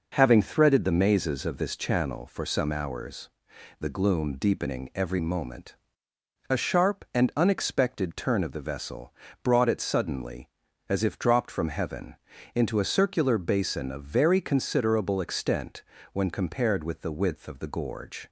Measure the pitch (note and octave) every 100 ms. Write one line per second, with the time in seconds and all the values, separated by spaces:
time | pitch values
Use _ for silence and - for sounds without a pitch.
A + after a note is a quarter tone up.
0 | _ - C3 A2+ F#2+ - D3+ C3+ F2+ E2+
1 | G2 G2+ E2 C#2 E2 C2+ D2+ - - F#2+
2 | D2 A1+ B1 - D2+ - D2+ D2+ D2 B1
3 | A#1 - - _ _ - - _ D#2 C#2
4 | G2+ E2+ D2+ C2+ G#2 F#2+ C#2+ B1+ C2 -
5 | F2+ F#2 E2 F2+ C2 A#1+ - - _ _
6 | _ _ _ _ _ C3 - F3 F#3 G3+
7 | - B2 B2 - F#3 G3 - - B2+ -
8 | F2+ - - A2+ E2 D2+ C#2+ C#2 - A#1+
9 | B1 _ - - B2+ A#2+ A#2+ G2+ - B2
10 | F#2 C2+ A#1+ A#1+ - _ _ _ _ F#2+
11 | G#2+ - A#2+ A#2+ - - E2 D#2+ F2+ B1+
12 | - - _ - - B2 A2+ A2 G2 -
13 | G3 E3+ C3+ A2+ F2 G2+ F#2+ - C2 C#2
14 | C#2+ A2+ D#3 F#3+ - C#3 - C3+ A2+ A2
15 | F#2+ G2 F2 - - F#2 B1+ - _ -
16 | - G2 F#2+ - F2+ - A#2 F#2+ D#2 D#2+
17 | E2 D#2 F#2+ D2 - C#2 D#2 E2+ C#2 A1
18 | A#1+ - -